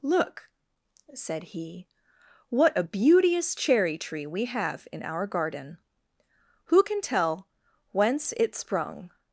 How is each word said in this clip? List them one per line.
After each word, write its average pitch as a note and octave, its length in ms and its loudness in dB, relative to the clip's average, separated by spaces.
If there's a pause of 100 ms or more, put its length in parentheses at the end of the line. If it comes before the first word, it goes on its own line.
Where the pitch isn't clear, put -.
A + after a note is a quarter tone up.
Look!" - 480 -2 (640)
said D#3+ 300 -6
he," E3+ 440 -12 (640)
what C#4 280 4
a F3+ 60 2
beauteous E4+ 720 4
cherry F#3+ 420 2
tree D3+ 280 -8
we F3+ 200 -4
have G#3 460 -6
in D#3+ 120 -10
our E3+ 240 -6
garden! D#3+ 520 -6 (880)
Who F#4 180 6
can G#4 180 -2
tell F3 460 -2 (440)
whence A3+ 460 2
it A3 180 0
sprung - 560 -4 (220)